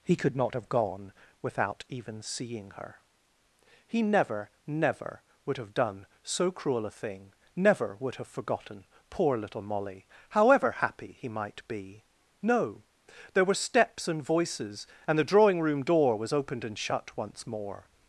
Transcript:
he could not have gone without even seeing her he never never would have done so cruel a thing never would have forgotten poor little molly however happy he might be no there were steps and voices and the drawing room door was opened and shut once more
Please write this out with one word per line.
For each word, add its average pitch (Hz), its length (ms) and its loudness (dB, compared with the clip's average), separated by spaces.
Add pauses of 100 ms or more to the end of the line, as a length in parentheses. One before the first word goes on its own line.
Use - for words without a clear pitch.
he 180 120 4
could 131 200 -2
not 127 200 -2
have 120 160 -8
gone 101 440 -2 (300)
without 107 460 -4
even 110 340 -12
seeing 113 480 -10
her - 300 -14 (880)
he 233 160 0
never 147 480 0 (160)
never 151 560 -2 (220)
would 139 120 -2
have 104 180 -12
done 101 320 -2 (160)
so - 280 -2
cruel 127 340 -2
a 101 60 -6
thing 98 420 -12 (240)
never 151 420 2
would 127 160 -4
have - 120 -10
forgotten 107 580 -6 (260)
poor 143 260 2
little 107 260 -6
molly 101 420 -6 (240)
however 247 420 6
happy - 460 -4
he 139 100 -10
might 107 400 -8
be 101 360 -10 (400)
no 190 400 0 (500)
there 190 120 4
were 190 100 2
steps - 520 0
and 160 160 -2
voices 143 640 -2 (200)
and 156 100 4
the 156 60 4
drawing 190 380 6
room 147 240 0
door 147 320 6
was 110 160 -4
opened 135 320 -2
and 107 120 -8
shut - 380 -6
once 104 320 -8
more 101 400 -8 (220)